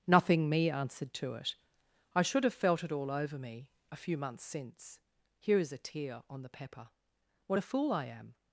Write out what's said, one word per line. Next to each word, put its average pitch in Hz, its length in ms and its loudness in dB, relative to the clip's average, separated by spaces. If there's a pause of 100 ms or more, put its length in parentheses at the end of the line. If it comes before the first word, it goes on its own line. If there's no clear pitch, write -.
Nothing 175 420 6
me 160 200 4
answered 139 460 -4
to 127 200 -4
it. - 200 -6 (580)
I 180 80 4
should 254 220 2
have 254 100 2
felt 175 300 2
it 160 80 -6
all 139 200 -2
over 143 260 -2
me 123 340 -10 (200)
a - 40 -12
few 170 220 -2
months 135 260 -6
since. - 560 -10 (400)
Here 208 200 4
is 147 120 0
a 139 60 -10
tear 135 520 -8
on 135 120 -8
the 127 80 -12
pepper. 120 400 -14 (580)
What 190 120 4
a 196 40 4
fool 269 320 0
I 151 120 0
am! 113 300 -12 (180)